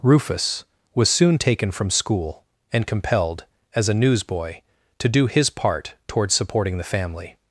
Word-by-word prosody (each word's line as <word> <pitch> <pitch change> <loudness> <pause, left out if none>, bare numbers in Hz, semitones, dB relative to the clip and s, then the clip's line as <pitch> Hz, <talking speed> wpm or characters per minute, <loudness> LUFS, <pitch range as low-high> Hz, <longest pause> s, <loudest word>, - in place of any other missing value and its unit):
Rufus 140 +1 +3 0.3
was 115 -3 +5
soon 175 -2 +5
taken 120 -6 +1
from 95 +1 -4
school, 95 -5 -1 0.3
and 115 -1 0
compelled, 85 -5 -2 0.3
as 115 -2 +2
a 110 - +2
newsboy, 95 -8 0 0.4
to - - +1
do 135 +2 +3
his 140 +3 +3
part - - -3
towards 105 -4 0
supporting 100 -5 0
the 85 - -6
family. 85 -4 -6
110 Hz, 150 wpm, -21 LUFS, 90-125 Hz, 0.4 s, was